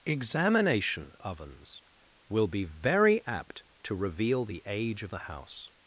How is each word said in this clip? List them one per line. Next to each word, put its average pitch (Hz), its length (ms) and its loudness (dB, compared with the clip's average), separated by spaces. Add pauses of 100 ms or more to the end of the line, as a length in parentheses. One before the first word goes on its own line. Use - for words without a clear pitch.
Examination 156 1120 2
ovens 80 640 -12 (440)
will 107 200 4
be 95 180 -2
very 175 640 4
apt - 360 -8 (200)
to 107 120 -4
reveal 104 520 0
the 104 180 -8
age 104 380 -2
of 101 80 -8
the 98 180 -8
house. - 440 -12 (160)